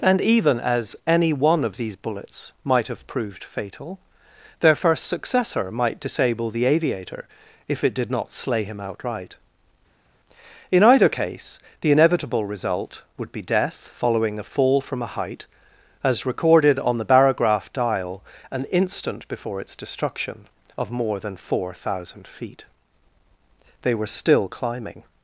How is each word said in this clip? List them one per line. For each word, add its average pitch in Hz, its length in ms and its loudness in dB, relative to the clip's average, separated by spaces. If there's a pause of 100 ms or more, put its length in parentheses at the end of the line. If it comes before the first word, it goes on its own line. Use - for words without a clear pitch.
And 190 180 4
even 170 400 4
as 120 360 -2 (100)
any 165 260 4
one 151 320 2
of 104 140 -4
these 110 180 -4
bullets - 560 -10 (120)
might 127 240 2
have - 180 -10
proved 104 380 -6
fatal, 139 560 -10 (640)
their 160 140 6
first 160 360 0
successor 165 640 -2
might 117 280 -2
disable 117 520 -2
the 117 140 -2
aviator 123 600 -2 (420)
if - 160 -4
it 123 120 0
did 120 140 -2
not 117 240 -4
slay 113 300 -2
him 101 180 -8
outright; 98 540 -8 (1400)
in 180 100 6
either 226 240 8
case, - 540 -4 (200)
the 147 120 4
inevitable 151 520 4
result 98 580 -4 (140)
would 113 140 -8
be 107 100 -8
death 117 520 -2
following 113 460 0
a 104 40 -10
fall 131 380 2
from 123 200 -8
a 117 60 -4
height, 98 380 -8 (580)
as 127 220 0
recorded 147 540 4
on 123 180 0
the 110 80 -2
barograph 123 680 4
dial 98 500 -4 (300)
an 135 220 -4
instant 180 560 -2
before 104 320 -6
its - 140 -12
destruction, 110 720 -8 (300)
of 113 140 -6
more 110 300 -4
than 98 160 -8
four 92 360 -4
thousand 95 540 -8
feet. - 380 -14 (1160)
They 120 120 2
were 107 120 -4
still 117 420 2
climbing... 117 560 -6 (180)